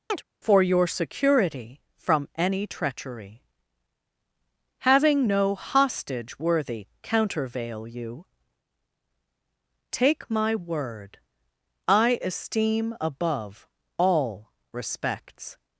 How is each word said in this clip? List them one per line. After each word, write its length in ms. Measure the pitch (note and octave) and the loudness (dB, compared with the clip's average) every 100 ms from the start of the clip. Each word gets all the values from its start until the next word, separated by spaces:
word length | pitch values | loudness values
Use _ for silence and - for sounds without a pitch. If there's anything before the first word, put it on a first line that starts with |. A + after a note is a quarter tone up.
| _ - _ _ | _ -8 _ _
For 180 | - G3 | 4 6
your 280 | F#3 F3+ F3+ | 6 4 2
security 880 | - E3 - C#4 C#4 F3+ C#3 A2 C3+ _ | 0 -6 0 2 4 2 -4 -12 -18 _
from 320 | _ - D#3 C#3+ | _ 0 0 0
any 320 | - F3+ G3 G3+ | -2 -2 -2 -6
treachery, 760 | - D3+ - C3+ A#2+ G2+ A2 _ _ _ _ _ _ _ _ _ _ _ _ _ _ | -4 -6 -6 -12 -12 -14 -18 _ _ _ _ _ _ _ _ _ _ _ _ _ _
having 500 | C4 C4+ D4+ C#4+ A#3+ | 4 6 6 4 2
no 280 | G3 G3 | 2 2
hostage 840 | G3 - C4+ C4+ - - B2+ A#2+ - | -2 0 2 2 -2 -6 -6 -6 -4
worthy 480 | D#3+ E3 C#3+ A#2 G2 _ | 0 0 0 -6 -8 _
countervail 840 | - A3+ A3 - C3 B2 A#2 A2 A2+ | -2 0 0 -2 -4 -4 -6 -6 -8
you, 380 | A#2+ A#2 B2+ - _ _ _ _ _ _ _ _ _ _ _ _ _ _ _ _ | -8 -8 -8 -14 _ _ _ _ _ _ _ _ _ _ _ _ _ _ _ _
take 400 | - C4 D#4 - | 0 2 2 -2
my 240 | A3 A3 | -2 0
word, 640 | A3 E3+ D#3+ B2+ A2 G2+ - _ _ _ _ _ _ - | -2 -2 -4 -4 -8 -12 -18 _ _ _ _ _ _ 2
I 320 | G#3 A#3 B3 | 4 4 0
esteem 760 | F#3 - - A3 A3 A3 A3+ A3+ | -4 -6 -4 -2 0 0 -4 -4
above 680 | D#3+ C#3 E3+ C3+ G#2 G#2 _ _ _ - | -6 -2 -2 -2 -6 -14 _ _ _ 0
all 500 | F#3 E3+ B2+ G2+ A2 _ _ | 4 4 2 -6 -16 _ _
respects. 840 | A#2+ - - C3 A2 - _ - - _ | -8 -8 -4 -4 -4 -8 _ -20 -20 _